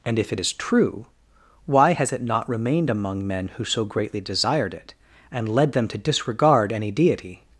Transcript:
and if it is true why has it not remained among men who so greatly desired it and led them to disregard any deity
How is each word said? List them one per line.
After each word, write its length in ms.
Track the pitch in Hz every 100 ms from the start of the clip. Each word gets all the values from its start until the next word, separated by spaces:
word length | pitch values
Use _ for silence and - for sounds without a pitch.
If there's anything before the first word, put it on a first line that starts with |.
and 140 | - 113
if 160 | 104
it 80 | 113
is 140 | 87
true 540 | - - 240 135 98 120 _ _ _ _ _ -
why 260 | 139 156
has 220 | 165 135
it 100 | 127
not 260 | 120 113 -
remained 420 | 117 117 160 151
among 360 | 107 101 98 98
men 240 | 95 92 -
who 80 |
so 200 | 110 -
greatly 360 | 107 110 107 107
desired 540 | 95 95 113 151 98
it 200 | 82 - - _ _ _
and 160 | 127 110
led 240 | 117 147
them 160 | 131 113
to 100 | 107
disregard 760 | 151 143 - 110 151 131 104
any 200 | 107 107
deity 540 | 104 170 101 92 90 _